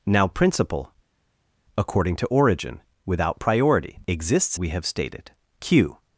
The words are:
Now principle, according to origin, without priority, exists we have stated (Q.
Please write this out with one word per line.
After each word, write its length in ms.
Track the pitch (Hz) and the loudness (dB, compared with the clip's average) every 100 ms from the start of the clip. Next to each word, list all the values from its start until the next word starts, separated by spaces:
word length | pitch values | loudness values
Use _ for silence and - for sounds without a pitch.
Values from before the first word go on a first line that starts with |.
Now 220 | - 101 95 | 2 2 2
principle, 640 | - 180 - - 71 65 _ _ _ _ _ _ _ _ - | 2 0 2 -4 -4 -8 _ _ _ _ _ _ _ _ -6
according 380 | - 101 90 87 | -2 0 0 -2
to 100 | - | 0
origin, 540 | 131 135 92 62 - _ _ - | 2 2 2 -4 -14 _ _ -6
without 320 | 87 82 - | -2 -2 -2
priority, 640 | - 110 143 113 - - - | 0 2 2 0 -2 -10 -6
exists 500 | 85 80 160 - 87 | -4 0 0 0 -4
we 120 | 87 | -4
have 160 | 87 - | -4 -6
stated 440 | - 69 - - _ _ _ | -6 -6 -8 -18 _ _ _
(Q. 380 | - 165 78 - _ | 2 4 4 -2 _